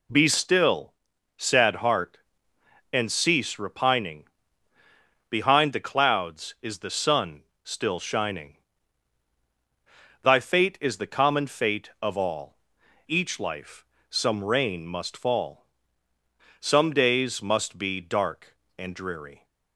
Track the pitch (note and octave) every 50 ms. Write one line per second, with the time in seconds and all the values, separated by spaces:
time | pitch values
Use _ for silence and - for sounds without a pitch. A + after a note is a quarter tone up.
0 | _ _ A#2 C3+ D#3 D3 - - - - F3+ F#3 E3+ C3 F#2+ D2+ C2+ - _ _
1 | _ _ _ _ _ _ _ _ - - - B2+ A#2 G#2+ F#2 F#2 A2 A#2+ A2+ F#2+
2 | F2 - _ _ _ _ _ _ _ _ _ _ _ _ _ _ _ _ - B2+
3 | A#2 A2 - - - E3+ E3+ C#3+ A2+ - - - G#2 F#2 _ - C3+ B2+ B2+ B2
4 | G#2 E2+ D#2 D2+ - _ _ _ _ _ _ _ _ _ _ _ _ _ _ _
5 | _ _ _ _ _ _ A#2+ A2 G2+ B2+ C#3 D3 D#3 D3 B2 G#2+ - - - C3+
6 | C#3 C3 A2+ G2 F2+ E2 D#2+ D#2 - - - _ - A2+ F#2+ - - F#2+ - -
7 | - D#3 D3+ C3+ G2+ E2+ D2+ D2 _ _ _ _ _ - - - B2 G#2+ F#2 E2+
8 | - - - A2+ G#2+ G#2 G2 E2+ D2+ D2 _ _ _ _ _ _ _ _ _ _
9 | _ _ _ _ _ _ _ _ _ _ _ _ _ _ _ _ _ _ _ -
10 | - _ _ _ - B2+ C3 B2+ A2+ - - F3+ F#3 G3 F#3+ - D3 C3 G#2+ -
11 | G#2 - - - C3+ D3 D3 D3 C#3+ C3 - - B2 A2 G#2 G#2 - - - _
12 | A2 G#2+ F2+ G2 F#2+ F2+ D#2+ D2+ C#2+ C#2+ _ _ _ _ _ _ _ _ _ _
13 | _ - D#3 F3 F3+ - - - G#2 E2+ D#2 D2 C2+ - - - _ _ _ _
14 | _ _ - - - B2 G#2+ G#2 G2 G2+ A#2 C#3 C3+ A2 F#2 E2+ D#2+ E2+ F2 F2
15 | E2+ - - - - B2+ B2 A2 E2+ C#2+ D2 _ _ _ _ _ _ _ _ _
16 | _ _ _ _ _ _ _ _ _ _ _ _ - - D3 D3 D#3 D#3+ C#3+ C#3
17 | B2+ B2 B2 B2+ C3 A#2+ A2+ - G#2 G2 G#2+ G#2+ - - - F#2 G2 F#2+ F#2+ F#2+
18 | E2+ F2 A2+ G#2 G2 E2+ D#2 _ - - _ _ _ _ _ - F#2 F#2 F2+ -
19 | F#2 F#2 F2 D#2+ D2 C#2+ C#2 _ _ _ _ _ _ _ _